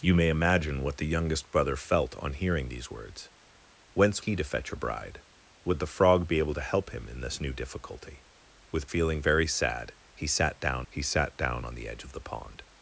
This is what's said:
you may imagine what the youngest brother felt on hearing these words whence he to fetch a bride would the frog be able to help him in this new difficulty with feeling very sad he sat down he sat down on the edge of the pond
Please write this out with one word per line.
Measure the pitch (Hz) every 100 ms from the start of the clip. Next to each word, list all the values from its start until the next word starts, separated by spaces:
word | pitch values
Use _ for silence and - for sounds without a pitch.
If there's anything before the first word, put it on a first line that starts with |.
you | 92
may | 87 82
imagine | 78 85 90 76 67
what | 69 -
the |
youngest | 78 82 80 76 -
brother | 78 69
felt | 65 - 85 73 -
on | 71
hearing | 71 92 82 64
these | 62 60
words | 55 55 - - - - - - - -
whence | - 104 101
he | - 98
to |
fetch | - 60 -
a | -
bride | 58 53 50 - - - - -
would | 87 78
the | 87
frog | - 92 92
be | 85 80
able | 76
to | 73
help | - 98 -
him | 58 57
in | 60
this | 62 -
new | 71
difficulty | 62 58 - - - - 71 - - - - -
with | 78
feeling | - 87 80 78
very | 73 78 80
sad | - 62 58 58 - -
he | - -
sat | - 78 -
down | 78 64 62
he | -
sat | - - 71 -
down | 65 60
on | 58
the | 58 57
edge | 58
of | 67
the | 60
pond | - 55 52 - - -